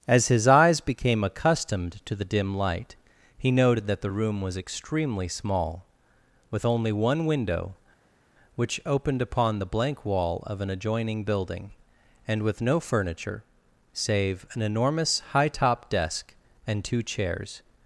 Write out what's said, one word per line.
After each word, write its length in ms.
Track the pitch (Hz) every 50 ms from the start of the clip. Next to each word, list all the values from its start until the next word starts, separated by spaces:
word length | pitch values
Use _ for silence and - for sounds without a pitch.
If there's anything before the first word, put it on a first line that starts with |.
| _
As 200 | - 120 127 117
his 200 | - 127 113 107
eyes 320 | 127 131 147 165 170 165 -
became 440 | - - 123 - - 123 117 107 101
accustomed 760 | 98 - - - 165 165 - - - 107 95 87 87 - - _
to 100 | - 107
the 100 | 98 101
dim 300 | 90 107 104 98 98 98
light 400 | 98 98 95 85 - 117 _ - - _ _ _ _ _ _ _
he 140 | - - 127
noted 360 | 127 131 127 123 120 117 107
that 140 | 104 101 -
the 100 | - 101
room 300 | 95 104 110 110 104 101
was 160 | 98 95 87
extremely 680 | 95 92 - - - - - 156 156 156 139 110 98 92
small, 580 | 85 - - - 101 98 92 82 78 82 92 - _ _ _ _ _ _ _ _ _ _ _ _ _
with 160 | - 107 -
only 260 | 120 117 117 113 110
one 360 | 104 104 110 120 143 160 165
window, 480 | 156 151 139 113 92 85 85 85 92 98 _ _ _ _ _ _ _ _ _ _ _ _ _ _ _ _
which 260 | - 120 113 - - -
opened 360 | 165 143 135 - 151 135 123
upon 380 | 127 - - 127 117 113 107 101
the 60 | 98
blank 400 | 92 - 110 120 143 143 - -
wall 380 | 104 98 92 87 85 85 - -
of 160 | - 104 95
an 80 | 101 98
adjoining 540 | 98 92 95 107 110 117 113 110 110 110 101
building, 480 | 107 104 101 92 95 90 90 98 98 - _ _ _ _ _ _ _ _ _ _
and 160 | - 110 107 107
with 160 | 107 104 -
no 220 | 113 120 147 170
furniture, 640 | - - 127 110 95 87 82 - - 101 101 107 - _ _ _ _ _ _ _ _ _ _
save 520 | - - - 107 101 98 95 95 92 - - -
an 100 | 120 110
enormous, 560 | 107 104 110 120 135 156 165 160 - - - - -
high 180 | - 139 147 156
top 420 | - - 143 123 120 - - -
desk 420 | - 95 82 80 - - - - - _ _ _ _ _ -
and 180 | - 107 104 -
two 200 | - 123 120 113
chairs. 580 | - - - 101 87 87 - - - - - _ _ _ _ _